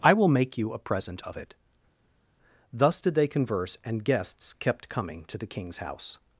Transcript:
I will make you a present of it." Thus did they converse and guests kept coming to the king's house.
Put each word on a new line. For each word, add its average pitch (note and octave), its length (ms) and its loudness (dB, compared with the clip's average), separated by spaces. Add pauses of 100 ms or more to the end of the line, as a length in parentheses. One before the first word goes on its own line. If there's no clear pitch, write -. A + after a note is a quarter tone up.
I D#3 100 8
will G#3 140 6
make C3 300 4
you A2 160 -2
a A#2 60 -8
present F#2+ 420 -2
of F2+ 140 -12
it." - 200 -12 (1160)
Thus C#3 280 2
did E3+ 140 -2
they D3+ 140 4
converse A2 560 0
and A2+ 200 -4
guests - 480 -2
kept - 360 -4
coming E2 380 -6
to - 120 -12
the G#2+ 80 -8
king's F2 320 -6
house. - 420 -10 (200)